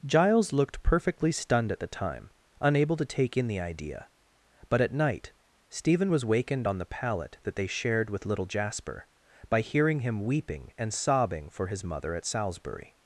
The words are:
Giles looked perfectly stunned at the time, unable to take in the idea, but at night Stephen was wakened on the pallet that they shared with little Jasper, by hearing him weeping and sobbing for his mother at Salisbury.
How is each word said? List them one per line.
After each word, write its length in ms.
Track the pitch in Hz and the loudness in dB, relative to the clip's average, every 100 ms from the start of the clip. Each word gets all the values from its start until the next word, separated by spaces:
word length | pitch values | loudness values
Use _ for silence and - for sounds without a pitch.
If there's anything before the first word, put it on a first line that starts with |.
Giles 480 | 139 156 190 226 208 | 4 4 6 4 4
looked 300 | 139 139 - | 2 0 0
perfectly 500 | - 165 - - 160 | 2 4 2 0 0
stunned 400 | - - 120 113 | 0 2 2 2
at 80 | 90 | -4
the 80 | 87 | -6
time, 440 | - 95 62 50 _ _ _ | -4 -6 -6 -14 _ _ _
unable 380 | 143 147 151 160 | 2 4 2 0
to 80 | |
take 320 | 147 - 127 - | -2 0 0 0
in 80 | |
the 140 | 120 98 | -2 -2
idea, 480 | 87 80 76 65 - _ _ _ _ _ - | -4 -6 -8 -10 -14 _ _ _ _ _ 0
but 140 | 120 | 2
at 120 | 123 | 2
night 380 | 139 151 90 - _ _ _ _ | 2 0 0 -10 _ _ _ _
Stephen 420 | - 151 170 196 | -2 2 4 4
was 160 | 160 | 2
wakened 440 | 117 110 - 135 113 | 4 2 2 0 0
on 100 | 95 | -2
the 80 | |
pallet 540 | 90 - 123 98 67 - | -6 -4 -2 -2 -4 -8
that 100 | - | -8
they 120 | 98 95 | -4 -4
shared 440 | - 120 113 107 | -2 0 0 0
with 160 | 101 101 | -4 -2
little 200 | 98 92 | -2 -2
Jasper, 600 | 104 104 - - - - _ _ - - | -2 -4 -6 -10 -12 -16 _ _ -20 0
by 120 | 113 | 0
hearing 400 | 110 147 156 151 | 2 2 2 2
him 240 | 120 110 | 0 -2
weeping 460 | 107 147 - 76 65 - | 0 -2 -2 -10 -10 -6
and 160 | 110 | -4
sobbing 560 | - - 135 113 80 73 | -2 2 2 2 -2 -8
for 200 | - 95 | -6 -4
his 140 | 98 | -4
mother 300 | 87 76 69 | -6 -6 -4
at 140 | 85 - | -4 -4
Salisbury. 680 | 113 101 85 - 50 - _ | -4 -4 -6 -10 -10 -14 _